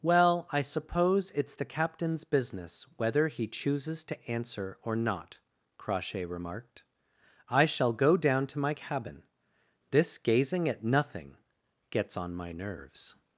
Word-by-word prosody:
"Well, 175 0 +6
I 145 -1 +2
suppose 175 +7 +1
it's 145 -1 -2
the 140 - -5
captain's 160 +1 -2
business 120 - -2
whether 135 +7 +3
he 120 -7 -4
chooses 145 +5 -2
to 120 - -8
answer 115 -5 -4
or 115 -1 -3
not," 110 -7 -2 0.4
Crawshay 90 - -3
remarked. 90 +8 -9 0.7
"I 135 +4 +7
shall 145 -6 +2
go 140 +10 +6
down 135 -5 +3
to 145 +2 -6
my 145 +1 +1
cabin. 150 - -6 0.7
This - - +4
gazing 140 +9 +2
at 110 -3 -4
nothing 120 - 0 0.5
gets - - -2
on 90 -1 -5
my 85 -1 -8
nerves." 95 +2 -8
135 Hz, 140 wpm, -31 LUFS, 110-155 Hz, 0.7 s, I